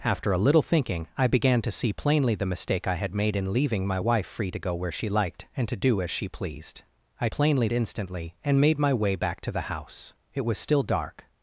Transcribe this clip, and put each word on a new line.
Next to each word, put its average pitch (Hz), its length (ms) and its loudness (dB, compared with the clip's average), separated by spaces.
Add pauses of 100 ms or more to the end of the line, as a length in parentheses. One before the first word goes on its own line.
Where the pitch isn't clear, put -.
After 107 280 0
a 92 80 2
little 143 240 4
thinking, 101 520 0
I 131 120 2
began 123 340 4
to 113 100 -4
see 107 220 0
plainly 143 400 2
the 98 120 -2
mistake 92 420 -2
I 92 80 0
had 90 180 -4
made 104 220 0
in 95 180 0
leaving 113 320 0
my 98 140 0
wife 107 280 0
free 95 260 -4
to - 80 -6
go 87 140 -2
where 87 180 -2
she - 180 -4
liked 101 360 -2 (100)
and 123 120 -2
to 120 80 -4
do 107 240 2
as 87 100 -2
she - 180 -2
pleased. - 560 -8 (360)
I 120 80 0
plainly 143 440 2
instantly, 92 720 -2
and 139 160 4
made 147 180 4
my 143 160 2
way 104 220 2
back 90 260 -2
to 101 100 -4
the 92 100 -2
house. - 520 -8 (180)
It 127 140 -2
was 113 120 0
still 143 260 2
dark. 92 420 -2 (160)